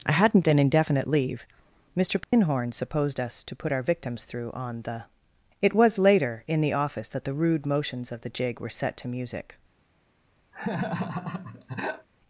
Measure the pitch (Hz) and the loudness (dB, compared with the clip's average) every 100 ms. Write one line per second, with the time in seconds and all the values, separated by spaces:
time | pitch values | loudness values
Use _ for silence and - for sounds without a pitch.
0 | - 151 214 208 160 147 139 156 160 139 | 0 2 6 6 6 4 4 2 2 -2
1 | - 147 127 120 - _ _ _ _ 180 | 2 0 0 -6 -14 _ _ _ _ -2
2 | 185 190 - 240 170 135 120 - 123 156 | -2 -2 0 2 2 0 -2 -4 -2 -2
3 | 143 131 120 - - 139 156 135 127 170 | -2 -2 -6 -6 -8 -8 -4 -2 -2 -2
4 | 127 120 - 123 117 - 123 117 113 113 | -4 -8 -10 -8 -8 -8 -10 -8 -8 -10
5 | 104 _ _ _ _ _ 202 202 233 196 | -12 _ _ _ _ _ 0 4 4 6
6 | 190 202 131 113 - 156 151 120 143 - | 4 4 2 -6 -2 0 2 0 -2 -4
7 | 107 135 - 139 165 160 143 143 143 123 | -8 -8 -6 -2 0 0 0 -2 -2 -6
8 | 123 117 120 - 123 113 117 - 135 - | -8 -8 -8 -4 -4 -4 -4 -2 -2 -4
9 | 123 123 123 95 - - _ _ _ _ | -8 -6 -6 -8 -12 -20 _ _ _ _
10 | _ _ _ _ _ - - 185 226 - | _ _ _ _ _ -10 -6 6 6 6
11 | - - - - - - - 113 - - | -2 -4 -4 -8 -10 -16 -10 -6 -6 -6
12 | - _ | -14 _